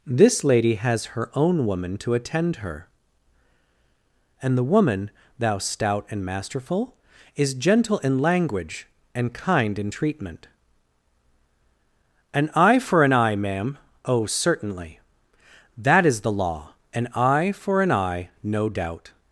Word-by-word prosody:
This 205 Hz, -, +5 dB
lady 115 Hz, -5 st, +4 dB
has 115 Hz, -1 st, -2 dB
her 115 Hz, -1 st, -7 dB
own 155 Hz, 0 st, +2 dB
woman 95 Hz, -2 st, -4 dB
to 120 Hz, -, -3 dB
attend 160 Hz, +8 st, -2 dB
her; 85 Hz, -8 st, -11 dB, 1.5 s
and 130 Hz, -1 st, 0 dB
the 125 Hz, -, +1 dB
woman, 125 Hz, -, +2 dB, 0.3 s
thou 110 Hz, -3 st, -1 dB
stout 100 Hz, +1 st, -2 dB
and 100 Hz, -3 st, -7 dB
masterful, 135 Hz, -, -5 dB, 0.4 s
is 140 Hz, -2 st, 0 dB
gentle 205 Hz, -, +2 dB
in 135 Hz, -1 st, 0 dB
language 150 Hz, -, -1 dB, 0.3 s
and 120 Hz, -1 st, -3 dB
kind 115 Hz, -, 0 dB
in 105 Hz, 0 st, -5 dB
treatment. 125 Hz, -, -6 dB, 1.8 s
"An 145 Hz, +2 st, 0 dB
eye 190 Hz, +11 st, +7 dB
for 170 Hz, -10 st, +4 dB
an 135 Hz, -, +5 dB
eye, 115 Hz, -4 st, +4 dB
ma'am. 100 Hz, +7 st, -4 dB, 0.3 s
Oh, 120 Hz, -4 st, +1 dB
certainly. 95 Hz, -, -2 dB, 0.8 s
That 180 Hz, -, +5 dB
is 120 Hz, -8 st, +3 dB
the 110 Hz, -, -1 dB
law. 85 Hz, -7 st, -5 dB, 0.2 s
An 120 Hz, +1 st, -3 dB
eye 140 Hz, +10 st, +3 dB
for 195 Hz, -1 st, -1 dB
an 185 Hz, -, +2 dB
eye, 90 Hz, -2 st, -2 dB
no 105 Hz, +1 st, -2 dB
doubt." 85 Hz, -5 st, -8 dB
120 Hz, 135 wpm, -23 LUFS, 100-155 Hz, 1.8 s, eye